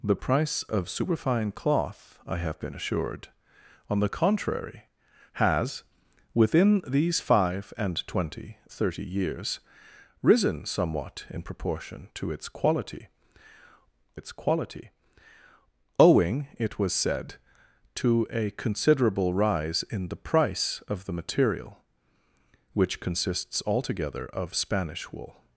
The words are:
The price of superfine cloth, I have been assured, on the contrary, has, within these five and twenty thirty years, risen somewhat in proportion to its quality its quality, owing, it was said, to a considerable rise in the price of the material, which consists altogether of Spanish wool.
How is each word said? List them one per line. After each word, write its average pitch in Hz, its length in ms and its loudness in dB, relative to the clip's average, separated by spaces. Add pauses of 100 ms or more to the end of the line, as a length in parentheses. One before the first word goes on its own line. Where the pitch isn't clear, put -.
The 101 120 4
price - 480 0
of 95 260 -2
superfine 123 600 0
cloth, 104 720 -2
I 90 120 -4
have 82 220 -2
been - 140 -6
assured, 76 540 -4 (600)
on 104 120 2
the 101 100 2
contrary, - 760 -2 (480)
has, 98 500 2 (500)
within 180 540 6
these 151 320 0
five 98 580 2
and 98 180 -2 (120)
twenty - 500 -4 (120)
thirty 87 360 -4
years, 87 540 -4 (640)
risen 160 420 4
somewhat 80 640 -4
in 80 140 -8
proportion - 720 -8
to 92 160 -6
its 76 160 -8
quality - 600 -2 (1040)
its - 160 -12
quality, - 600 -4 (1080)
owing, 135 480 6 (100)
it - 220 -2
was 95 140 0
said, - 420 -2 (580)
to 117 380 2
a 110 180 -2
considerable 104 840 2
rise 85 560 0
in 92 160 -4
the - 160 -8
price - 640 0
of 95 180 -4
the 90 80 -4
material, 85 680 -2 (920)
which 95 260 2
consists - 680 -4
altogether 90 640 -2
of - 260 -6
Spanish - 560 -4
wool. - 260 -12 (180)